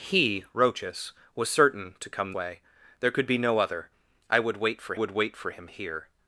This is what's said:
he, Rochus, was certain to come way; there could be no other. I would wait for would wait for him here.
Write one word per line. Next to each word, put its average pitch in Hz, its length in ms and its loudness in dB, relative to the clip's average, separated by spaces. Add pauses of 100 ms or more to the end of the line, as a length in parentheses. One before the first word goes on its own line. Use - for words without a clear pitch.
he, 117 420 0 (120)
Rochus, 113 560 0 (240)
was 113 160 -2
certain 101 480 4
to - 100 -12
come 98 240 -4
way; 90 260 -6 (400)
there 123 120 2
could 135 140 0
be 127 120 2
no 120 220 2
other. 90 300 -2 (400)
I 117 120 4
would 110 160 -2
wait 110 240 -2
for - 140 -6
would 107 160 -2
wait 107 240 0
for 92 140 -8
him 87 180 -16
here. 80 400 -10 (200)